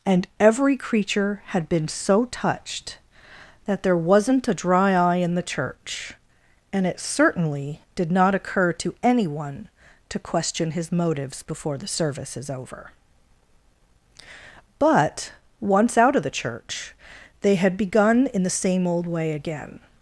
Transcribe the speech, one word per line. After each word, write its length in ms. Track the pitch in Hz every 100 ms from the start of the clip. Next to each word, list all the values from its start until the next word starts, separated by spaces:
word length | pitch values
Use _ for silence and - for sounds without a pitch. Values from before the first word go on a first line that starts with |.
And 220 | - 185 190 _
every 380 | 214 226 277 262
creature 640 | - 220 196 208 202 202 -
had 220 | 185 156
been 180 | 170 156
so 380 | - - 196
touched 720 | 247 - 185 - - - - - _ _ - - - _ -
that 160 | 190
there 140 | 190 175
wasn't 500 | 165 202 208 262 247
a 60 |
dry 400 | 175 175 185 196
eye 240 | 185 175 175
in 180 | 175
the 80 | 175
church, 720 | - - 127 - - - - - _ _ _ _ _
and 140 | 196 180
it 120 | -
certainly 800 | - - 311 - 160 143 139 156 _
did 160 | - 165
not 220 | 185 185
occur 400 | 196 - - 175
to 220 | 165 175 -
anyone 680 | 247 247 180 147 147 139 214 _ _ _ _
to 100 | 196
question 520 | - 170 - - 165
his 220 | 160 160
motives 520 | 175 170 151 139 -
before 340 | - 156 156 139
the 100 | 202
service 500 | - 156 135 139 -
is 120 | 139
over. 440 | 131 - - - _ _ _ _ _ _ _ _ _ _ _ _ - - - - - _ _
But, 540 | 302 240 151 - - - _ _
once 380 | 202 196 233 -
out 180 | 247 269
of 80 |
the 60 | 143
church, 680 | - 127 117 - - - - - - - _
they 140 | 202 196
had 200 | 190 185
begun 540 | 202 220 208 233 269
in 100 | 196
the 60 | 180
same 380 | - 190 185 180
old 220 | 175 175
way 240 | 170 160
again. 480 | 151 170 151 110 - _ _